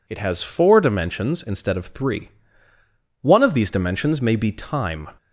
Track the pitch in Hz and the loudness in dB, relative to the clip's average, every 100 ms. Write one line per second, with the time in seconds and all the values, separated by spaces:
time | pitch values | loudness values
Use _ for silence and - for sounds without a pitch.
0 | _ 95 98 87 - - 180 220 156 101 | _ -6 -4 -4 -6 2 6 6 4 0
1 | 87 - 107 175 - 98 - 92 - - | -2 -4 -4 -4 -6 -6 -2 -4 -6 -6
2 | 135 - - _ _ _ _ _ _ _ | -4 -4 -8 _ _ _ _ _ _ _
3 | _ _ 131 208 269 143 101 95 90 95 | _ _ 4 6 6 2 0 0 -2 -2
4 | 147 156 117 113 110 101 - 147 95 78 | -2 0 0 0 0 -4 -8 -6 -4 -8
5 | 76 - _ | -12 -18 _